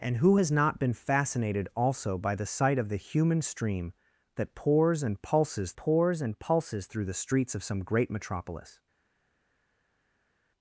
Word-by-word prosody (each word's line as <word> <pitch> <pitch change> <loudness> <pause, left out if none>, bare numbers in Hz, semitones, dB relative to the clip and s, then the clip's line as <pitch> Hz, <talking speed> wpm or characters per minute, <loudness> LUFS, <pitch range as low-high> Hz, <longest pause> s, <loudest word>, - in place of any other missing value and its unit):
And 125 0 -2
who 190 +9 +7
has 195 -5 +4
not 150 +1 +3
been 130 -3 +1
fascinated 115 -7 0
also 120 -5 0
by 100 +3 -2
the 105 +1 -4
sight 135 +7 +2
of 115 - -1
the 105 - -4
human 160 - +1
stream 100 - -4 0.4
that - - -5
pours 155 +1 +3
and 105 -5 -3
pulses 125 - 0
pours 165 +1 +2
and 110 -5 -4
pulses 155 - -1
through 105 -2 -5
the 95 - -5
streets 130 +5 -1
of 100 - -6
some 95 -1 -5
great 115 +6 +1
metropolis? 90 -5 -8
120 Hz, 160 wpm, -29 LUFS, 100-150 Hz, 0.4 s, who